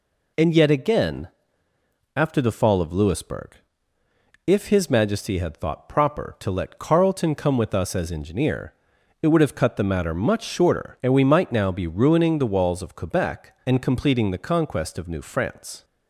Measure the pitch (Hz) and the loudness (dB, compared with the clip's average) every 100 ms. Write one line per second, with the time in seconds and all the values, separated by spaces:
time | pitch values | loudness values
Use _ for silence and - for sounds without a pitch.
0 | _ _ _ - 170 165 147 147 135 220 | _ _ _ 0 4 6 4 4 2 0
1 | 87 67 82 _ _ _ _ _ _ _ | 0 -4 -12 _ _ _ _ _ _ _
2 | _ - 156 - 120 - 117 95 80 87 | _ -4 0 2 0 2 2 2 0 2
3 | 104 80 - - - _ _ _ _ _ | 2 0 -6 -12 -14 _ _ _ _ _
4 | _ _ _ _ - 202 - 202 175 120 | _ _ _ _ 0 0 2 0 4 2
5 | 107 101 - 90 87 76 82 69 - - | 2 -2 -4 -4 -4 -6 -8 -8 -4 0
6 | 147 - - - - 92 82 - - 160 | 0 -2 -12 -10 -6 -4 -6 -12 0 2
7 | 190 185 165 143 151 131 107 98 90 95 | 2 0 -2 0 0 0 0 -2 -2 -4
8 | 87 80 76 87 147 64 50 _ _ _ | -6 -8 -8 -4 -2 -4 -10 _ _ _
9 | _ _ 160 160 147 - 127 - 98 92 | _ _ 2 4 2 2 -2 0 0 0
10 | 82 82 117 220 - - 170 104 - - | -2 -2 -2 -2 -6 0 2 2 -6 -6
11 | 127 135 135 156 196 117 98 92 85 85 | 0 2 4 4 2 0 0 -2 -6 0
12 | 135 165 165 160 123 95 90 87 85 - | 2 4 2 0 0 0 0 -2 -8 -12
13 | 85 180 - - - _ - 127 147 123 | -6 -4 -4 -8 -16 _ -2 -2 0 -2
14 | 147 123 104 90 - 170 156 101 78 - | 0 0 0 -4 -4 -4 -2 -4 -6 -10
15 | 85 80 - - 110 - - - _ _ | -10 -10 -6 -6 -6 -8 -18 -20 _ _